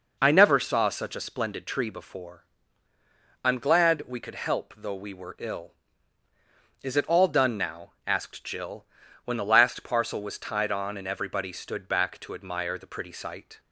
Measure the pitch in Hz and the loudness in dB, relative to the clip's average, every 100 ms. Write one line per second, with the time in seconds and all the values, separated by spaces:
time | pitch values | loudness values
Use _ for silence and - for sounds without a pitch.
0 | _ _ 139 160 196 139 - 120 107 - | _ _ 4 8 8 6 2 2 2 0
1 | 110 104 - - 110 95 - - 113 90 | -6 -6 -8 -4 -4 -4 -6 -4 -4 -6
2 | - 95 87 87 _ _ _ _ _ _ | -12 -12 -12 -16 _ _ _ _ _ _
3 | _ _ _ _ 127 127 139 170 170 160 | _ _ _ _ 0 2 4 6 6 2
4 | - 123 - 101 - 120 - 107 104 98 | -2 -8 -8 -8 -2 -2 -2 -10 -6 -6
5 | 101 92 92 - 117 95 85 _ _ _ | -6 -10 -12 -8 -6 -6 -8 _ _ _
6 | _ _ _ _ _ _ _ _ 135 127 | _ _ _ _ _ _ _ _ 0 0
7 | 143 170 185 147 131 107 87 82 87 _ | 4 4 6 4 2 0 -4 -6 -16 _
8 | - 95 - - - 90 90 104 _ _ | -2 -2 -2 -12 -8 -6 -6 -8 _ _
9 | - - - 120 104 110 123 - - 120 | -20 -12 -4 -4 6 6 6 2 -2 -2
10 | 113 110 101 - - 107 104 101 98 104 | 0 -4 -6 -8 -6 -2 0 -2 -4 -6
11 | 95 98 95 98 92 - - 107 95 92 | -6 -6 -4 -4 -6 -10 -6 -8 -2 0
12 | 92 - - 90 90 87 87 90 92 - | 0 -4 -10 -10 -6 -4 -4 -6 -8 -10
13 | 90 - 85 90 _ - _ | -10 -10 -10 -12 _ -20 _